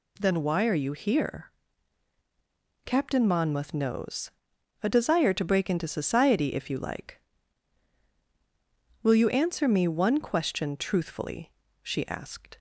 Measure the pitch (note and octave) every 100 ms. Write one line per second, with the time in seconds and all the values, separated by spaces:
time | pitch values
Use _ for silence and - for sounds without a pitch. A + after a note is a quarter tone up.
0 | _ - G3 F3 D3 D#3+ A#3 E3+ C3+ D3
1 | G3+ C#4 - - - _ _ _ _ _
2 | _ _ _ _ _ _ _ _ - B3+
3 | C#4+ C4 A3 F3 D#3+ C#3+ D3 D3+ C3+ -
4 | - - - _ _ _ _ _ G#3 A#3+
5 | A#3 E4+ B3+ F#3+ E3+ G3 F#3+ F3 D#3+ -
6 | - A#3 C#4 G3 C#3+ C3+ - C3+ - -
7 | - - _ _ _ _ _ _ _ _
8 | _ _ _ _ _ _ _ _ _ _
9 | A3 A3+ A3+ C4 E4+ - C#4 G3+ F3 D#3+
10 | F#3+ D4 - E3+ - - D3 C#3+ - F#3
11 | D#3+ - - - - _ _ _ - -
12 | - - C3+ - - -